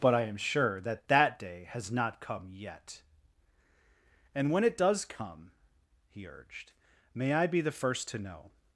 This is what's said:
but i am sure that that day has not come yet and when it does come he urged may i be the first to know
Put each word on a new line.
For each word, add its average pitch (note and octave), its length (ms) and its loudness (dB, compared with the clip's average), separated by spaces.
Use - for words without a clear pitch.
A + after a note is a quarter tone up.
but B2+ 140 8
i A#2+ 80 2
am G#2+ 140 -4
sure G#2 440 0
that A2 280 -6
that C#3+ 280 6
day F2+ 320 -12
has G#2+ 220 -8
not A#2 300 0
come F#2 300 -8
yet F#2+ 520 -14
and C#3 160 0
when F#3 140 4
it A3+ 120 4
does G3 300 2
come E2+ 460 -12
he G2+ 180 -14
urged - 460 -16
may C3+ 220 0
i E3 100 4
be F3 160 2
the D3+ 100 0
first - 360 -2
to A2+ 120 -8
know F#2 300 -12